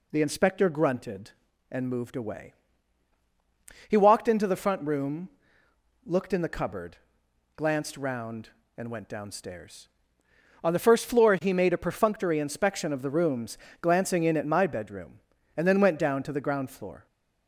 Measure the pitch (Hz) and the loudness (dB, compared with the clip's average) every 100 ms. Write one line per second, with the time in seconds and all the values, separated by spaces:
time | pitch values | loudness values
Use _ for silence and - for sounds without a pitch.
0 | _ 151 147 - 190 190 190 147 156 123 | _ -2 -2 2 0 2 0 2 0 0
1 | 123 95 104 _ _ _ _ 131 127 123 | -8 -12 -14 _ _ _ _ -6 -4 -4
2 | 120 135 104 95 - _ _ _ _ _ | -6 -8 -8 -10 -14 _ _ _ _ _
3 | _ _ _ _ _ _ - - - 214 | _ _ _ _ _ _ -20 -20 0 6
4 | 202 214 226 220 202 185 202 190 147 143 | 6 6 2 0 0 0 -2 -2 -2 -2
5 | 139 151 185 _ _ _ _ _ _ _ | -4 -6 -10 _ _ _ _ _ _ _
6 | - 175 185 185 160 - 139 95 85 - | -4 -4 -2 -4 -2 -4 -6 -6 -12 -16
7 | _ _ _ _ _ - 156 151 151 - | _ _ _ _ _ -4 -2 -2 -4 -6
8 | 135 123 113 113 107 _ _ - 117 117 | -6 -6 -8 -10 -14 _ _ -12 -10 -10
9 | 98 110 104 - 98 87 82 - - _ | -10 -12 -10 -12 -14 -14 -18 -20 -20 _
10 | _ _ _ _ _ _ 170 175 233 226 | _ _ _ _ _ _ -2 2 6 4
11 | - 240 226 190 196 185 180 170 175 - | 4 4 6 4 2 2 2 2 -4 0
12 | 220 214 185 156 143 - 202 - 165 143 | 0 0 -2 -2 -4 -2 -2 -2 -6 -4
13 | 139 151 170 127 113 - - - 170 175 | -2 0 0 -2 -8 -14 -20 -4 0 2
14 | 190 180 165 160 147 160 190 120 107 98 | 2 0 2 0 0 0 0 -2 -8 -12
15 | 78 - _ _ _ - 175 196 196 151 | -14 -20 _ _ _ 0 2 6 4 4
16 | 156 139 135 143 143 139 135 - 98 65 | 0 0 -4 -4 -2 -4 -6 -10 -14 -14
17 | _ _ _ _ | _ _ _ _